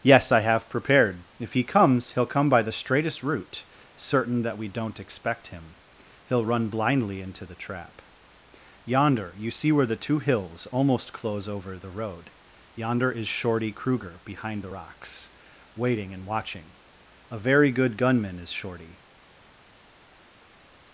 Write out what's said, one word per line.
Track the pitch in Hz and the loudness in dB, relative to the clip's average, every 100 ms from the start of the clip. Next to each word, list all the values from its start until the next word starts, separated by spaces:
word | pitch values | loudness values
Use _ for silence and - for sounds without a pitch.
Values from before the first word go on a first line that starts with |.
Yes, | 127 135 - | 10 8 8
I | 117 | 2
have | 110 113 - | 4 0 0
prepared. | 120 - 139 110 90 85 - | -6 2 4 4 0 -16 -12
If | 117 | -4
he | 123 | -2
comes | 120 202 170 123 - | 2 6 6 4 0
he'll | - | -2
come | 120 139 143 | 0 2 4
by | 127 | 4
the | 110 | 2
straightest | - - 131 160 - | -6 0 0 0 -6
route, | 131 135 - - - - - | -4 -4 -6 -14 -16 -20 -20
certain | - - 135 120 120 | -12 0 0 2 -2
that | 117 104 | -2 -6
we | 110 | -8
don't | 104 110 104 | -6 -6 -8
expect | 98 - 117 117 - | -14 -6 -4 -6 -10
him. | 87 80 80 - - - - | -16 -16 -20 -20 -20 -20 -20
He'll | - 123 | -2 -2
run | 110 117 110 | 2 0 0
blindly | 110 110 135 107 98 | 0 0 2 0 -6
into | 95 92 | -10 -12
the | 90 | -14
trap. | 90 - 92 82 - - - - - - - - - | -14 -12 -12 -12 -20 -20 -20 -20 -20 -20 -20 -20 -18
Yonder | - 131 147 120 90 92 | 0 2 4 2 -2 -8
you | 110 | -6
see | - 156 | -2 2
where | 151 123 | 2 2
the | 110 | 0
two | - 151 | 0 0
hills | 139 117 90 85 - | 2 0 0 -12 -6
almost | 127 139 123 - | 2 4 2 -2
close | - 113 104 98 | -8 -6 -4 -6
over | 101 92 92 | -8 -8 -12
the | 95 | -10
road | 92 110 85 85 - - - - - | -8 -8 -10 -18 -20 -20 -20 -18 -8
yonder | 113 120 127 | -2 0 0
is | 117 107 | -2 -4
Shorty | - 120 113 110 | -2 0 0 -2
Kruger | 104 127 123 98 85 | -4 -2 -2 -4 -14
behind | - 92 110 107 | -14 -10 -8 -8
the | 95 | -10
rocks, | 95 82 - - - - - - - - - | -12 -14 -18 -14 -14 -16 -20 -20 -20 -18 -4
waiting | 123 117 95 | -2 0 -4
and | 95 95 | -10 -6
watching. | 110 - 92 82 - - - - - - | -6 -6 -12 -14 -20 -20 -20 -20 -20 -12
A | 113 | -4
very | 110 143 143 | 4 6 6
good | 123 127 104 | 4 0 2
gunman | 123 123 101 90 | 2 2 0 -8
is | 87 | -10
Shorty. | - 101 87 82 87 - - - - - - - _ - _ - - - - - - - - - | -10 -10 -12 -16 -20 -20 -20 -20 -20 -20 -20 -20 _ -20 _ -20 -20 -20 -20 -20 -20 -20 -20 -20